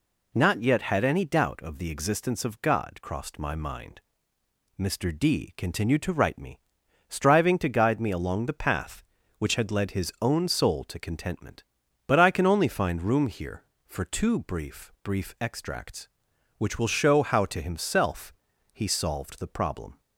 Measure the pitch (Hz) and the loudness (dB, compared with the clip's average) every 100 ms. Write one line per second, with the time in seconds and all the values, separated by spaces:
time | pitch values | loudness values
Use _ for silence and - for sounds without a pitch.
0 | _ _ _ 113 170 160 120 117 - 101 | _ _ _ 2 2 4 2 2 2 2
1 | 127 170 170 160 85 - 76 76 85 78 | 2 0 2 2 0 -4 -10 -6 -6 -4
2 | 82 104 - 120 123 104 156 107 - - | -4 -2 -4 -4 -6 -4 -2 -2 -2 -16
3 | - 73 - - 73 80 76 62 50 - | -10 -10 -10 -8 -6 -4 -6 -8 -14 -20
4 | _ _ _ _ _ _ _ - 95 - | _ _ _ _ _ _ _ -4 -4 -2
5 | 92 78 156 101 - - 92 85 107 151 | -4 2 2 2 -4 -6 -6 -2 0 0
6 | - 160 95 - 131 131 _ _ _ _ | 0 2 0 0 -14 -16 _ _ _ _
7 | _ - 139 151 170 180 151 117 113 110 | _ 0 6 6 6 2 0 4 4 4
8 | 113 87 90 95 123 147 143 87 - - | 0 0 0 0 -2 -2 -2 -2 -4 -16
9 | _ _ _ _ 107 - 101 104 101 101 | _ _ _ _ -2 0 0 0 0 -2
10 | 87 - 117 156 180 - 131 73 - - | -4 0 2 2 0 2 2 2 -6 -10
11 | - 82 95 85 64 - _ _ _ _ | -8 -6 -6 -8 -12 -20 _ _ _ _
12 | - 147 180 185 185 208 147 - 95 85 | 2 6 6 6 4 4 2 2 0 0
13 | 92 139 135 - 71 50 _ _ _ - | 0 2 0 -4 -12 -12 _ _ _ -6
14 | 95 - 220 214 - 87 71 - - _ | -6 0 0 0 -2 -6 -6 -14 -20 _
15 | - 98 - - 113 - - - - - | -4 -2 -4 -6 -6 -6 -10 -10 -10 -16
16 | - _ _ _ _ _ 107 - 117 - | -18 _ _ _ _ _ -4 -2 -2 2
17 | 147 147 131 117 98 - 76 82 - 196 | 4 4 4 0 0 -4 -6 -6 -2 0
18 | 120 - - _ _ _ _ - 104 - | 0 -2 -16 _ _ _ _ -8 -4 -2
19 | 85 71 71 - 90 - 85 65 50 - | -2 -4 -10 -12 -10 -4 -4 -4 -12 -18
20 | _ | _